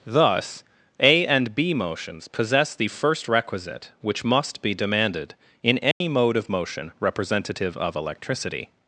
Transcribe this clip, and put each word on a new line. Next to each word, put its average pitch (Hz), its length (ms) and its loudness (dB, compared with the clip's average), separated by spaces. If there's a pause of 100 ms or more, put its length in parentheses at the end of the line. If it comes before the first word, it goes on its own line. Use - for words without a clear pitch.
Thus 110 580 2 (360)
A 165 280 6
and 127 260 2
B 165 200 0
motions 85 540 -6
possess 131 480 0
the 110 120 0
first 147 400 -2
requisite 104 640 -2 (100)
which 104 220 -2
must 123 380 0
be 104 120 -2
demanded 101 600 -2 (280)
in 120 160 4
any 156 280 0
mode 120 300 2
of 104 120 -2
motion 85 520 -4
representative 98 760 -2
of 85 200 -4
electricity. 78 720 -6 (180)